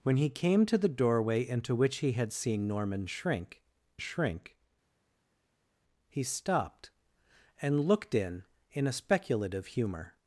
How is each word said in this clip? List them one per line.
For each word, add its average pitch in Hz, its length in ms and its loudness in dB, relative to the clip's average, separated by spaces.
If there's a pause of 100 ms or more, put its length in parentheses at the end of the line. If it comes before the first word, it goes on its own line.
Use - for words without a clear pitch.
When 131 140 4
he 147 120 2
came 185 360 4
to 220 140 2
the 190 100 2
doorway 117 580 2
into 120 280 -2
which 131 220 2
he 139 160 0
had 113 200 -2
seen 104 340 -2
Norman 101 380 -2
shrink - 560 -6 (360)
shrink, - 580 -6 (1500)
he 135 160 -4
stopped - 640 -4 (720)
and 147 260 0
looked 208 260 0
in 92 300 -2 (300)
in 139 160 -2
a 127 40 -2
speculative 104 760 -2
humor. 95 480 -6 (120)